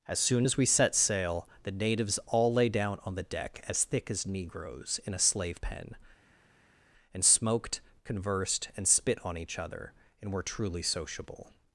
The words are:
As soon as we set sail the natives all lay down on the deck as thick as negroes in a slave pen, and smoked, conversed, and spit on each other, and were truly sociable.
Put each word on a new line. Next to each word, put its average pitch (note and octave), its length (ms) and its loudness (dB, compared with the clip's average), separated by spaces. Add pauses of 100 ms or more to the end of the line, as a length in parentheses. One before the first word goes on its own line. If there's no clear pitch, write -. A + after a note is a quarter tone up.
As - 120 0
soon B2 260 4
as B2+ 120 2
we C3 100 4
set - 300 4
sail F2 520 2 (160)
the G2+ 80 -4
natives G#2+ 560 0
all A#2 260 4
lay A#2+ 160 6
down G2+ 340 0
on F#2+ 120 -4
the F2+ 80 -4
deck - 440 -8
as - 160 0
thick - 260 -2
as G2+ 160 -4
negroes F2 800 -6
in G#2 80 -4
a F2+ 60 -6
slave F2 420 0
pen, - 340 -8 (1160)
and F#2 100 -2
smoked, - 560 2 (240)
conversed, G2 720 -2
and G2 100 -4
spit - 400 2
on E2+ 120 -6
each E2 200 -8
other, - 360 -10 (260)
and G2+ 140 -6
were F#2 100 -2
truly F2 380 -4
sociable. - 760 -6 (180)